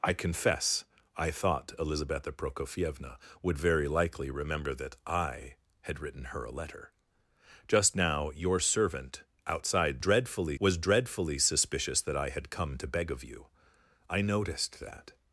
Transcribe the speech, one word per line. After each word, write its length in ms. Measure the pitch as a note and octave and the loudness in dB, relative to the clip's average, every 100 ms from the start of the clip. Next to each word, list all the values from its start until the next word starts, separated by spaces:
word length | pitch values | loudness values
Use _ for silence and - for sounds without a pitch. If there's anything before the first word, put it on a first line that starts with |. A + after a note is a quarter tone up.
"I 100 | - | 0
confess, 720 | F2+ F2 D#2+ A2+ C#2+ - - - _ _ | 0 -2 2 2 2 0 -2 -6 _ _
I 140 | - D#2+ | -4 -4
thought 440 | D2+ G2 C#2+ - - | 0 0 0 -4 -6
Elizabetha 540 | D#2 D2+ D2 D2 - | -2 -2 -2 -4 -6
Prokofievna 840 | C#2+ D2 - C2+ - E2 C#2 C2+ - - - | -6 -6 -6 -8 -2 -2 -2 -12 -14 -20 -4
would 140 | F2+ D2+ | -2 2
very 300 | E2+ D#2+ C#2+ | 4 4 4
likely 440 | D#2 E2+ - C#2 | 2 0 -2 -6
remember 420 | C2+ D2 D2+ C#2+ | -4 -4 -4 -4
that 220 | C2 C2 - | -6 -8 -12
I 520 | - F2 E2 A#1+ C#2 - _ _ | -4 -2 -2 -4 -14 -20 _ _
had 180 | - D2+ | -10 -8
written 260 | D2 - | -8 -8
her 180 | B1+ - | -8 -8
a 80 | A#1 | -8
letter. 400 | C2 D2+ - - _ _ _ _ _ _ - - | -8 -10 -12 -18 _ _ _ _ _ _ -20 2
Just 280 | G#2+ G2+ | 4 4
now 360 | - F2 D2 D2+ | 4 2 2 -2
your 280 | C#2+ F2+ F#2 | -2 2 4
servant, 640 | - G#2+ G2 C#2 C2 - - _ | 4 4 2 0 -10 -16 -20 _
outside 540 | - D#2+ - F#2 D#2 C2 | -6 -4 2 4 4 2
dreadfully, 600 | F#2+ G#2+ C3 - E2 C#2 | 6 4 4 -2 -2 4
was 180 | G2 F2 | 4 4
dreadfully 600 | F2 G#2+ B2+ - E2 C#2+ | 4 4 4 -2 -2 2
suspicious 600 | - - - C2+ - B1+ | 2 2 0 -2 0 -2
that 160 | - C#2 | 0 -2
I 120 | C#2 | -2
had 200 | C2+ C2 | -4 -8
come 280 | - D#2+ C2+ | -4 -4 -4
to 100 | C#2 | -4
beg 220 | E2+ E2+ | -4 -2
of 140 | C2 | -6
you. 240 | A#1+ - - _ _ _ _ _ _ | -8 -16 -18 _ _ _ _ _ _
I 120 | G2 | 0
noticed 580 | G2+ G#2 G#2 - - - | 2 2 0 -4 -6 -6
that! 340 | - - - _ _ | -14 -14 -20 _ _